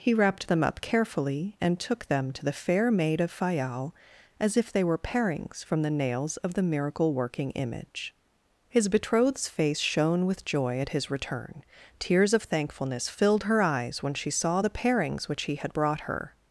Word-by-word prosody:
He 240 -2 +4
wrapped 200 -3 +3
them 170 -4 +3
up - - -1
carefully 185 - -1
and 175 +1 +2
took 240 +5 -3
them 135 -2 0
to - - -11
the 140 0 -2
fair 195 +7 +2
maid 160 -7 +2
of 170 0 0
Fayal 135 -6 -3 0.5
as 215 +1 +1
if 230 -1 +2
they 200 -3 +2
were 165 -2 +2
parings 215 - -3
from 160 -2 0
the 150 - 0
nails 140 +1 -1
of 185 -2 -5
the 200 - +1
miracle 155 -1 0
working 130 +2 -3
image. 125 -4 -7 0.5
His 235 -4 +3
betrothed's 230 +6 +3
face 150 -2 0
shone 165 +5 +2
with 190 0 -2
joy 130 -4 -1
at 140 - -3
his 145 -3 -3
return. 140 -1 -6 0.4
Tears 195 +4 +4
of 225 - +6
thankfulness 135 -7 -3
filled 205 0 +3
her 220 +2 +4
eyes 135 -11 0
when 140 +1 -3
she 150 - -3
saw 170 +6 +2
the 215 - +2
parings 245 +1 0
which 150 - -3
he 145 - -3
had 145 - -7
brought 150 -1 +1
her. - - -7
165 Hz, 190 wpm, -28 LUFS, 145-205 Hz, 0.5 s, of